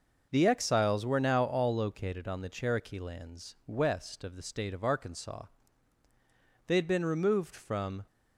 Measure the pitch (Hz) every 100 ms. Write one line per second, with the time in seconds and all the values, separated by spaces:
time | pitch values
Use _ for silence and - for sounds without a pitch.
0 | _ _ _ 135 185 247 - 113 104 104
1 | 117 135 131 127 123 131 123 113 107 -
2 | 98 92 92 92 92 - 123 113 - 98
3 | 90 85 85 87 - - - 110 147 90
4 | - - 95 92 - - 101 92 117 143
5 | 95 80 - - - _ _ _ _ _
6 | _ _ _ _ _ _ - 180 165 180
7 | 170 160 190 214 165 - - 104 98 98
8 | 101 _ _